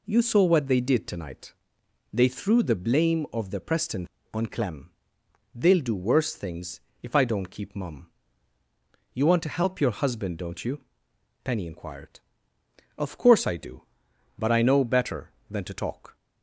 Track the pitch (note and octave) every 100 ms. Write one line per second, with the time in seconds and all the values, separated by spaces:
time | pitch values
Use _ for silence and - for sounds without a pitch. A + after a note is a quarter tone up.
0 | - G#3+ A#3 G#3 F3+ E3 C3+ C3 B2 B2
1 | - F2 D2 C2+ - _ _ _ _ _
2 | _ A#2 B2 - G3 A#3 D3+ G2+ F#2+ C3+
3 | E3 E3 D3+ A#2 G2 F#2+ - E3 - G2
4 | F2 _ _ A2+ A2+ - G2 D2+ D2 _
5 | _ _ _ _ _ A#2+ D#3+ F#3+ B2 G2+
6 | F#2+ D3 D#3 - F#2+ E2+ F2+ - _ _
7 | B2 D3 B2+ G#2 F#2 - G2+ G2+ F2+ C#2+
8 | E2+ _ _ _ _ _ _ _ _ _
9 | _ B2+ D3+ F3 D3 - F3 F#3 C3 G#2+
10 | C#3 A#2 G2 E2+ F2 F2 A#2 C#3+ _ _
11 | _ _ _ _ - A#2 E2+ - D#2+ C#2+
12 | D2 - _ _ _ _ _ _ _ -
13 | D3 - A#3+ A3+ - F2 B1+ C2 _ _
14 | _ _ _ - A2 A#2 A#2+ C#3 B2 B2+
15 | A#2+ D2+ D2+ _ _ G2+ F#2+ F#2+ F#2 -
16 | - _ _ _